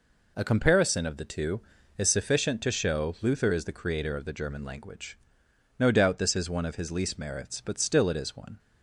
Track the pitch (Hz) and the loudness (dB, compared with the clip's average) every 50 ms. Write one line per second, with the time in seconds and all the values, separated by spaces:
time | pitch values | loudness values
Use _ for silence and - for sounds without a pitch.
0 | _ _ _ _ _ _ _ 104 101 - 117 107 - 156 170 196 175 - - - | _ _ _ _ _ _ _ -6 0 2 2 4 6 6 6 6 4 2 0 -2
1 | 82 80 76 71 - - - - 76 78 92 113 - _ _ _ _ _ _ - | -2 -2 -4 -6 -10 -8 -4 -2 -2 -2 -2 -4 -6 _ _ _ _ _ _ -2
2 | 101 - - 127 - - 139 147 - 156 127 110 - 127 117 - - 92 78 76 | 0 2 2 2 2 2 2 2 2 0 -2 0 -2 -2 -2 0 0 0 0 2
3 | 76 82 85 - - 117 139 - - 107 87 82 - - - - - 87 80 78 | 0 -2 -4 -2 0 0 0 2 2 2 2 0 -2 -6 -10 -6 -4 -4 -2 -2
4 | 76 78 73 71 69 78 73 - 78 73 71 71 69 67 67 69 - - - - | -2 -4 -4 -4 -6 -8 -6 -6 -6 -6 -6 -8 -10 -10 -10 -12 -14 -16 -16 -14
5 | - - - _ _ _ _ _ _ _ _ _ _ _ _ - 127 127 110 104 | -16 -16 -16 _ _ _ _ _ _ _ _ _ _ _ _ 2 2 4 6 8
6 | 98 92 - - 98 - - 95 85 85 85 87 85 82 - - 85 78 82 90 | 6 6 4 2 0 0 0 -2 -2 -2 -2 -2 -2 -4 -4 -6 -6 -4 -2 -2
7 | 95 - - - 76 73 67 135 - _ - - _ - 104 - - - - 151 | -2 -4 -4 -8 -8 -8 -8 -8 -10 _ -12 -10 _ -8 -4 -4 -2 2 4 4
8 | 110 87 80 76 67 - - - - - 110 - _ _ _ _ | 4 4 0 -2 -4 -6 -10 -12 -16 -16 -18 -20 _ _ _ _